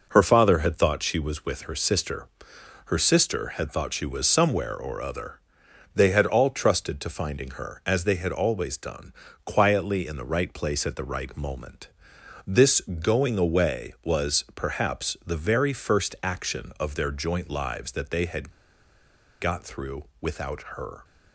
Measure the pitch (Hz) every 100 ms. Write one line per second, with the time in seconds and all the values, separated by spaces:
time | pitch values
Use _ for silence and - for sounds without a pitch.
0 | _ 107 92 117 107 82 85 80 78 73
1 | - 85 73 76 - 65 - 85 - 98
2 | - - - _ - - - - - 82
3 | - 170 - 57 - - 73 - 69 -
4 | - 67 - - 165 95 57 52 67 52
5 | 65 - - - _ _ _ - - -
6 | 98 101 92 117 135 - 113 92 - 73
7 | 85 - 78 69 65 - 62 - - 95
8 | 92 90 90 76 104 107 - - - -
9 | - - - - - - 101 101 92 98
10 | 78 73 64 82 90 - 78 73 71 67
11 | 65 67 67 - 71 64 58 - - _
12 | - - - - - 95 135 - - 85
13 | 80 117 135 104 85 85 82 62 58 -
14 | - 78 73 - - - 76 - 113 67
15 | - - - 82 82 117 143 139 - 104
16 | - - 92 90 - 64 - - 73 71
17 | 73 71 82 87 85 73 67 57 - -
18 | - 85 87 78 71 _ _ _ _ _
19 | _ _ _ _ 87 87 - - 67 67
20 | - _ 82 - 71 73 - - 53 50
21 | - _ _